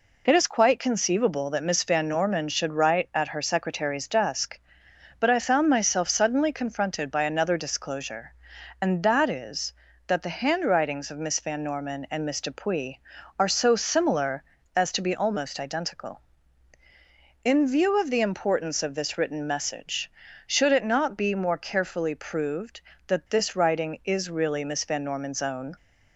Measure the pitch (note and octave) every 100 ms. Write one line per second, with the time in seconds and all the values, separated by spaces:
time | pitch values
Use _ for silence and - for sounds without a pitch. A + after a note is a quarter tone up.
0 | _ _ - E4+ - - A#3 C4+ B3+ A3
1 | - F#3 A#3 D3 C#3 D3 D#3+ F3 - E3
2 | D#3 D#3 G3 F3+ D3+ - E3 D#3 D#3 F3
3 | - D#3 D3 D3+ - E3+ E3 - D3 C#3+
4 | - A3+ F#3 C3 - - _ - - -
5 | - - A3+ B3 - C4 D#4 B3 G3+ F#3
6 | F3 - A3 B3+ D#4 - A#3+ - G3 -
7 | D3 D3+ D3+ D#3 E3 F3 D3+ - - C#3
8 | C#3 A2+ - _ - - - - F#3+ F3+
9 | G3+ A#3+ D4+ C#3 A2 - - _ _ _
10 | - F3+ F3+ E3+ C4 F4 D4+ F3 D3+ C#3+
11 | C#3+ D3 D#3 - D#3+ D3+ D3+ C#3+ C#3+ C#3
12 | C#3 D#3 D3+ C#3+ - - G#3 E3+ C3 C3+
13 | - - - - G3 - A#3+ A3+ - D#4+
14 | E4+ D#3+ C#3 C3+ _ _ _ - F3+ -
15 | F3+ F3+ G#3 F3+ C#3 - C#3 D#3+ E3+ -
16 | - - _ _ _ _ _ _ _ -
17 | _ _ _ _ B3 C#4+ C#4 C#4 F#4 G4+
18 | E4 A#3+ G#3+ F#3+ G3+ F#3 D#3+ D3+ D3+ C#3
19 | D3 - D3 D3+ D3 D3 - A2+ - -
20 | - - - - - - C#4 C4+ A3 A#3+
21 | D4 G3+ G3+ G3 F3+ E3 - G3 F#3 F3
22 | D#3+ D3 - D#3+ D3 D3+ A3+ - - -
23 | - F#3 _ G#3+ G#3+ F3+ E3+ D#3+ D#3+ D#3
24 | - F#3+ F3+ E3 D#3 D3 C#3+ D3 - D3+
25 | C#3+ C#3 C#3 C#3 C#3 C3 C3+ - _ _
26 | _